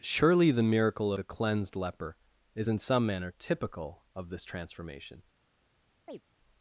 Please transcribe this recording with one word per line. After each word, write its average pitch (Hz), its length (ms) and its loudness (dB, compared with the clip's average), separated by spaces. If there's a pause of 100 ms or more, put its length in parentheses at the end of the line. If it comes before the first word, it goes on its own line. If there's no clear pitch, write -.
Surely 170 460 6
the 117 140 4
miracle 110 500 4
the 95 100 -4
cleansed 107 500 -2
leper 87 440 -6 (360)
is 110 160 -2
in 110 120 0
some 123 260 2
manner 90 320 -4
typical - 640 -8 (120)
of 90 140 -12
this 90 140 -10
transformation. 80 760 -12 (1400)